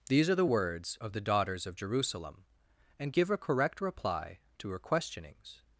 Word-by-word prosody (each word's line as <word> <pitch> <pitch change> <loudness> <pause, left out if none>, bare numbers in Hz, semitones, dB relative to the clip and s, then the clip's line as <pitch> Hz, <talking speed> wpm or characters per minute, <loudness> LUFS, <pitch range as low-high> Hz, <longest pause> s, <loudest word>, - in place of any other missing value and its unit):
These 145 +5 +6
are 190 - +6
the 185 -1 +5
words 90 - +1
of 110 -3 -8
the 110 - -4
daughters 100 -3 +1
of 90 -1 -9
Jerusalem, 95 - -2 0.5
and 145 -1 -5
give 175 +6 +4
a 205 - +3
correct 150 +5 +1
reply 190 -2 -3 0.2
to 100 - -8
her 95 - -5
questionings. 95 - -4
110 Hz, 175 wpm, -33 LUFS, 95-155 Hz, 0.5 s, These